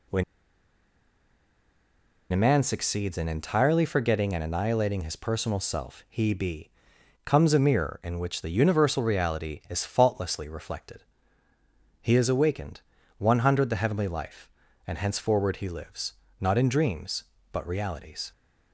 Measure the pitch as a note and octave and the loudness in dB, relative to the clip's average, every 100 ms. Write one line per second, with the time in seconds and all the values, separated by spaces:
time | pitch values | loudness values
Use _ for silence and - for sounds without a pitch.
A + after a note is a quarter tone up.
0 | _ F#2+ F2+ _ _ _ _ _ _ _ | _ -2 -2 _ _ _ _ _ _ _
1 | _ _ _ _ _ _ _ _ _ _ | _ _ _ _ _ _ _ _ _ _
2 | _ _ _ F#2 A2+ C#3+ C3+ - - G#2 | _ _ _ 2 4 4 2 -4 -4 -4
3 | G2+ F2 E2 D#2+ - G#2+ C3+ E3 D#3+ C#3+ | -4 -4 -4 -4 -2 2 2 2 2 0
4 | A#2 G#2+ G2+ F2 D#2+ E2+ G#2+ A2+ G#2+ G2 | 2 0 0 -2 -2 -2 0 0 0 -2
5 | D#2+ - - A2+ A2+ G2+ - D#2 B1 - | -6 -8 -4 -2 -2 -4 -2 -6 -8 -16
6 | _ - A2 F#2+ F#2 D#2 - _ _ _ | _ -2 -2 0 -4 -6 -14 _ _ _
7 | _ _ - D3 D#3+ D3 C#3 A#2 D#2 - | _ _ 2 4 6 6 4 2 0 -6
8 | F2 F2 F2+ - E2 F#2 D#3+ D#3 D3 - | -8 -4 -6 -6 -2 2 4 4 2 2
9 | A2+ G2 E2+ D#2+ D#2+ D#2 - - - - | 0 0 0 -2 -6 -10 -8 -8 -4 4
10 | B2+ - F2 - D2+ D#2 - D#2 - - | 4 4 -8 -6 -8 -10 -10 -12 -10 -20
11 | _ _ _ _ _ _ _ _ _ _ | _ _ _ _ _ _ _ _ _ _
12 | - B2 A#2+ C3 D3+ C#3+ D2 - _ _ | 2 2 4 2 2 0 -12 -16 _ _
13 | _ _ G2+ A#2+ C3 C#3 C3 G2+ G#2+ G#2 | _ _ 2 4 4 4 2 0 -2 -2
14 | G2 E2 - - - _ _ _ - E2 | -2 -4 -8 -16 -20 _ _ _ -10 -4
15 | G2+ - - G#2+ G2 F#2 F#2+ D#2+ D#2 - | -2 -2 0 2 2 -2 -6 -8 -12 -12
16 | - - _ _ F#2 G#2 C3 C3+ D3+ D#2+ | -12 -14 _ _ 0 2 2 2 0 -2
17 | F2 - - _ _ F2 - F#2 G#2 D2+ | -8 -10 -10 _ _ -8 -4 -4 -4 -8
18 | D#2+ D2+ - _ _ _ _ | -12 -12 -12 _ _ _ _